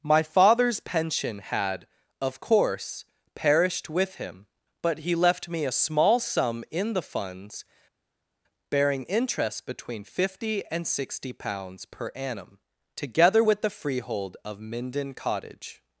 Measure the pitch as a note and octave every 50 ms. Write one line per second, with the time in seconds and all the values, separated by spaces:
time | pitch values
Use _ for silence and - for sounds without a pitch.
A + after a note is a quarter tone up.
0 | - D3+ D3+ D#3 D#3+ - - F#3 F#3 G#3 A#3 A3+ B3 B3 A3 - _ - - E3+
1 | E3 E3 - - - B2 G#2+ G2+ F#2+ - A#2+ A2 G2+ F#2+ F#2+ F2+ - _ _ _
2 | _ _ _ _ C3+ C3+ - - - - A3+ G#3 D#3 A2 G2 G2 - - - -
3 | - _ _ _ _ _ _ - - D3+ D3 D#3+ F3+ F3+ - - - - D3+ F3
4 | F#3+ F#3+ - - A2+ F2+ F2+ F#2 G#2 _ _ _ _ _ _ _ - E3+ D3+ D#3
5 | C#3+ F3 E3+ E3+ F3 F3 F3+ - - E3+ E3+ E3 D3+ C3 - - - - D#3 D3+
6 | D#3+ F#3+ A#3 B3 - - - E3 C3+ A#2+ A#2 A#2 A2+ _ D#3 E3+ G3+ A3+ A3 F#3+
7 | - - - A#2 G2+ F#2 F#2 F#2 G2 G#2 - - - _ _ _ _ _ _ _
8 | _ _ _ _ _ _ _ _ _ _ _ _ _ _ D3 C#3+ C#3+ C#3+ C#3 C3+
9 | C3 - F#3 A3+ C4 A#3+ - - A#2+ G#2+ - - _ - B2+ - - - A#2+ G#2+
10 | G2+ - - - F#3 G3 - _ A3+ A3 A3 G3+ - - D#3+ E3+ E3+ - - -
11 | C#3 - - - - C3 A#2+ _ - A#2 G2+ G2 F#2+ F#2 F#2 F#2+ - _ - -
12 | A2+ A2 - C3 C3+ C3+ A#2 G2+ F2+ - G2 _ _ _ _ _ _ _ _ -
13 | D3+ C3 G#2+ - E3 F#3 F#3 A3 A3+ G#3+ G#3+ G#3 - G#3 - - - D3 C3+ B2+
14 | A2+ - A#2 G2+ G2 F#2+ F2+ - _ G#2+ G#2 G2+ G#2+ A2 A#2 A#2+ B2 B2+ B2 C#3+
15 | C#3 C#3 C3 - - B2+ G#2+ G2 - - - _ - - - _ _ _ _ _